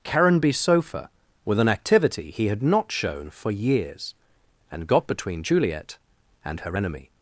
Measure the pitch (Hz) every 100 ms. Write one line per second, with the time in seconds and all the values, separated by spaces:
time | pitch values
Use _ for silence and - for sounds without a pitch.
0 | - 151 180 175 151 135 - 170 - 76
1 | - _ _ _ - 104 113 104 - 214
2 | 156 - 78 - 107 104 135 208 214 -
3 | 92 73 76 - 113 101 120 131 78 -
4 | - _ _ _ _ _ _ 78 82 131
5 | - 104 - 85 82 175 104 78 - -
6 | _ _ _ _ 71 80 87 95 95 71
7 | 67 _